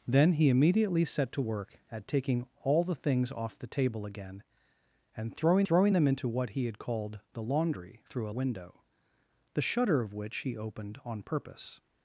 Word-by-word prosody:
Then 140 +8 +7
he 155 -2 +5
immediately 170 - +5
set 140 -5 -1
to 140 - -1
work 110 -5 -5
at 110 -3 -9
taking 130 -3 0 0.2
all 150 +5 +4
the 180 0 -2
things 130 -3 0
off 115 -4 -6
the 125 - -9
table 115 -4 -1
again 100 -1 -11 0.7
and 110 +1 -6
throwing 180 +5 +4
throwing 195 +2 +5
them 160 -6 +5
into 135 -2 0
what 120 -2 -2
he 125 +2 -1
had 110 -2 -6
called 105 -3 -5
the 115 - -6
laundry 135 - -2
through 115 -5 -4
window, 115 -6 -5 0.7
the - - +1
shutter 215 - +2
of 105 -3 -6
which 105 +2 -6
he 125 -4 -4
opened 110 -1 -8
on 115 -4 -6
purpose. - - -7
125 Hz, 180 wpm, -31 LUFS, 110-150 Hz, 0.7 s, Then